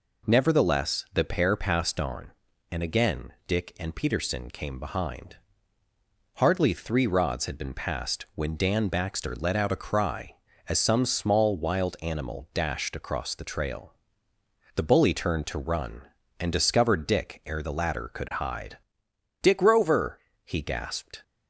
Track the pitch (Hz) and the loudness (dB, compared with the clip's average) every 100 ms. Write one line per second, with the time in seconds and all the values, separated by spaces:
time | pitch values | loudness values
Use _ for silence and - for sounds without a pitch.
0 | _ _ - 117 135 151 92 71 69 - | _ _ 2 4 6 4 4 2 0 -6
1 | - - 80 - 90 107 - 85 82 - | -4 -2 -2 2 2 2 0 0 0 -4
2 | 69 87 85 _ _ _ _ 85 85 107 | -4 -6 -12 _ _ _ _ -4 0 2
3 | 117 64 60 - - 87 - - 82 - | 0 -2 -10 -18 -2 -2 -2 -10 -8 -4
4 | 147 104 - 65 62 - 73 65 69 95 | -2 -2 -4 -6 -8 -8 -8 -8 -6 -4
5 | 82 62 - - _ _ _ _ _ _ | -4 -6 -14 -20 _ _ _ _ _ _
6 | _ _ _ - 135 185 139 85 - 123 | _ _ _ 2 2 4 2 2 0 2
7 | 123 90 82 62 - 71 69 65 - 69 | 4 2 2 -2 -6 -6 -8 -6 -4 -4
8 | 62 - - - 78 78 92 107 101 90 | -6 -8 -8 -4 -4 0 0 2 0 0
9 | 92 - - 60 82 101 101 95 - 107 | -2 -4 -6 -2 0 0 0 -2 0 0
10 | 95 80 - - _ _ - 82 - 117 | 0 -4 -12 -18 _ _ -4 0 2 2
11 | 127 - 104 104 107 92 80 92 92 - | 2 0 2 4 4 2 0 0 -2 -2
12 | 82 78 64 55 - - 78 64 - 78 | -4 -4 -4 -8 -6 -4 -2 -4 -6 -8
13 | - 65 - - - - 71 55 - _ | -6 -4 -4 -10 -8 -4 -4 -6 -12 _
14 | _ _ _ _ _ _ _ - 80 147 | _ _ _ _ _ _ _ -6 4 6
15 | 123 80 90 82 73 76 69 82 60 55 | 6 4 0 0 0 -4 -2 -2 -2 -10
16 | - _ _ _ 87 80 - 120 120 92 | -18 _ _ _ -2 0 2 4 4 2
17 | 76 98 - - - 78 76 73 85 64 | 2 -2 -2 -16 -8 -6 -4 -2 -2 -4
18 | 57 - - - 67 57 52 - _ _ | -8 -8 -8 -4 -6 -6 -10 -18 _ _
19 | _ _ _ _ 185 190 190 226 160 135 | _ _ _ _ 2 6 6 6 4 2
20 | 67 - _ _ - 82 71 62 57 - | 2 -6 _ _ -6 -4 -4 -6 -6 -10
21 | - - _ _ | -12 -20 _ _